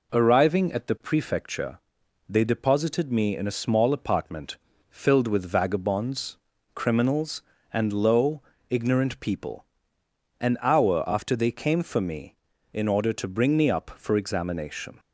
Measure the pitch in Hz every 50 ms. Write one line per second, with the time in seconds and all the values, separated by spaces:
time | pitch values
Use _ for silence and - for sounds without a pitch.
0 | _ _ - 120 117 113 120 127 147 160 156 190 190 170 - 120 _ - 110 -
1 | _ - 156 156 - - 95 85 _ - - - 71 65 67 _ _ _ _ _
2 | _ _ _ _ _ - 98 110 113 110 117 - - 135 139 147 156 160 - -
3 | 165 135 123 113 107 104 101 69 101 101 - - - - 110 110 113 127 143 139
4 | _ - 104 85 - _ 85 78 71 - - _ _ _ _ _ _ _ _ -
5 | - 143 139 135 120 113 104 101 90 85 92 92 92 92 98 95 90 104 98 101
6 | 113 127 135 - - - - _ _ _ _ _ _ _ _ - - 123 117 117
7 | 120 131 143 151 160 156 - - _ _ _ _ _ _ - 110 110 107 101 101
8 | 104 110 117 117 127 147 156 147 _ _ _ _ _ _ 127 120 117 123 131 127
9 | 131 131 - _ - 117 98 - - 71 55 - _ _ _ _ _ _ _ _
10 | _ _ _ _ _ _ _ _ 120 123 120 - 123 127 151 156 123 98 87 80
11 | 78 90 87 107 - - 131 113 117 117 - - - 151 160 175 165 - - 120
12 | 95 87 80 73 69 - _ _ _ _ _ _ _ _ - 107 107 107 101 104
13 | 104 113 110 - - 95 92 110 120 139 151 156 156 135 92 78 _ - - -
14 | - - 107 104 101 - 104 90 85 87 87 82 76 73 - - - - - -
15 | _ _